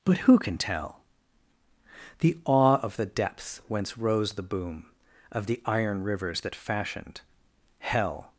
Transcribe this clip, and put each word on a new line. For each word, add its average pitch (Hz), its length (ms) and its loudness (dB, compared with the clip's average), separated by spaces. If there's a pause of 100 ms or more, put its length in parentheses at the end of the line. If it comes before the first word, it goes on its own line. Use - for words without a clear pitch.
But 180 160 4
who 254 200 8
can - 180 -4
tell - 440 -6 (1200)
The 160 260 2
awe 135 360 6
of 107 140 -6
the 110 100 -2
depths - 640 -4
whence 104 300 -4
rose 110 360 0
the 98 80 -8
boom 87 440 -8 (440)
Of 107 160 -4
the 117 200 -2
iron 107 380 0
rivers 95 380 -4
that - 140 -8
fashioned - 640 -8 (580)
Hell! 92 480 -4 (140)